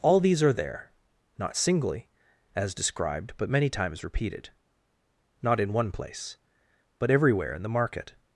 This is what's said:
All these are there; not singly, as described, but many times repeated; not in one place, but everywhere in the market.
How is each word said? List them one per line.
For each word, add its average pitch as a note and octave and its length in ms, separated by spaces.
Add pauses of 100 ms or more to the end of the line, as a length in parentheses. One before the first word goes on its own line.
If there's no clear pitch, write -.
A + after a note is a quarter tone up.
All F3 180
these F3+ 220
are D3 120
there; C#2+ 380 (460)
not - 180
singly, C#3 540 (460)
as G2 180
described, D#2+ 640
but G#2 120
many C#3 200
times F#2 340
repeated; - 460 (920)
not A#2 180
in G2+ 140
one A2 180
place, - 460 (640)
but B2 120
everywhere A2+ 420
in E2 100
the G#2+ 60
market. A#2 440 (220)